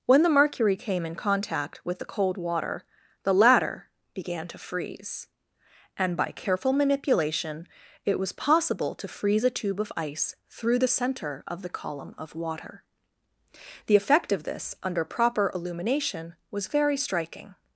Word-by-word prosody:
When 270 +5 +8
the 345 - +5
mercury 280 -9 +5
came 190 -5 -3
in 165 0 -6
contact 170 -6 -2
with 180 +1 -4
the - - -6
cold 190 -3 -1
water, 170 -2 -3 0.4
the 195 -1 +3
latter 235 +6 +6 0.3
began 175 -3 -5
to - - -11
freeze 180 0 -6 0.7
and 180 -2 +1
by - - 0
careful 190 +8 0
manipulation 175 - +1 0.4
it 200 - +1
was 190 -1 -2
possible 320 +3 +2
to - - -9
freeze 210 +3 0
a 255 - +5
tube 200 -4 -3
of 210 -1 -3
ice 155 -2 -2
through 235 +2 0
the 255 0 +3
center 245 - -1
of 175 +2 -7
the 180 - -6
column 145 -5 -8
of 155 0 -10
water. 160 -1 -7 1.0
The 210 - +6
effect 215 - +5
of 190 -6 +1
this - - -6
under 180 -3 -1
proper 235 +1 +1
illumination 175 - -3 0.2
was 205 -2 -3
very 295 -1 +2
striking. 190 - -3
195 Hz, 155 wpm, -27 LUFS, 170-245 Hz, 1.0 s, When